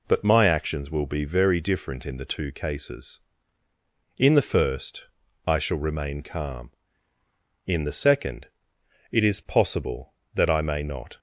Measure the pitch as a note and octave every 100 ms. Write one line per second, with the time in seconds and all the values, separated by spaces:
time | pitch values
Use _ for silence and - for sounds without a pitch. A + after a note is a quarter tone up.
0 | - F#2+ G#2 A2+ G2+ D#2 - D2 C#2+ D2+
1 | C#2 D2+ D2 F2+ F#2+ F2 D#2+ F#2 - D2+
2 | D2+ C2 C#2 - C#2+ - D#2+ D2 - A1+
3 | - - _ _ _ _ _ _ _ _
4 | _ - C3+ D3+ - F#2 D2 C2+ - -
5 | - _ _ _ - D#2 - D#2+ D2+ D#2
6 | D2 C#2+ - E2+ C#2+ B1+ A#1+ _ _ _
7 | _ _ _ _ _ _ - E2+ D2 -
8 | C#3+ C3+ C#2 A#1 - _ _ _ _ _
9 | _ - G#2+ G#2 - A#2+ G2+ - C2+ B1
10 | - _ _ F#2+ E2 D#2 D#2 D2+ D2 C2+
11 | - -